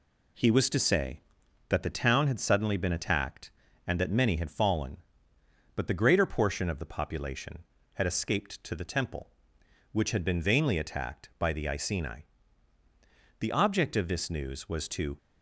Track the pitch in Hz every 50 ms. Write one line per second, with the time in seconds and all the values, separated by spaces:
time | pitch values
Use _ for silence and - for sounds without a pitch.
0 | _ _ _ _ _ _ _ - - 117 110 127 - - - 135 - - - 80
1 | 67 65 65 - _ _ _ _ _ _ _ _ _ _ 95 87 - 90 - -
2 | - 123 117 131 151 139 127 - - - 104 101 107 107 101 92 92 92 85 85
3 | - - 87 73 67 69 - - - - _ _ _ _ _ _ _ - 90 85
4 | 90 - 95 123 131 113 85 78 85 78 - - 107 101 90 78 69 67 76 -
5 | _ _ _ _ _ _ _ _ _ _ _ _ _ _ _ - 82 - 101 85
6 | 107 123 170 190 196 - - - 110 98 - - 92 87 76 69 71 - - -
7 | 73 - 80 76 71 69 67 - - - 76 80 - _ _ _ _ _ _ -
8 | 95 87 - - - - 113 101 - - - - - - - 80 87 - - 139
9 | 131 - - - - - _ _ _ _ _ _ _ _ _ _ _ _ - 104
10 | 110 - 113 101 82 92 87 85 80 98 110 143 156 139 98 78 73 - - 73
11 | 64 60 - _ - - _ _ 87 82 76 76 73 73 71 73 - - 110 92
12 | 78 60 57 69 - _ _ _ _ _ _ _ _ _ _ _ _ _ _ _
13 | _ _ _ _ _ _ _ _ 110 113 - 135 185 208 190 196 156 - - 110
14 | 90 85 92 82 - - 85 76 69 67 67 67 - - 82 80 - - - -
15 | 82 71 71 - _ _ _ _